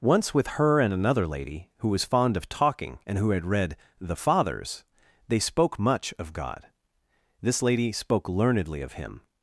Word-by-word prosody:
Once 200 0 +4
with 140 -3 +3
her 150 0 +5
and 120 -8 +4
another 95 +2 +1
lady, 75 +4 -9
who 115 - -3
was 100 -3 +1
fond 125 -3 +2
of 80 -5 -6
talking 145 -1 0
and 100 0 -4
who 105 +2 +2
had 90 -4 -1
read 95 -4 -1 0.2
"the - - -6
fathers," - - 0 0.4
they 115 -2 +1
spoke 165 +10 +2
much 100 - 0
of 80 -2 -10
God. - - -9 0.7
This 120 +4 +1
lady 120 -2 +2
spoke 105 -1 -1
learnedly 95 - +1
of 65 - -10
Him. - - -12
105 Hz, 180 wpm, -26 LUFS, 90-125 Hz, 0.7 s, her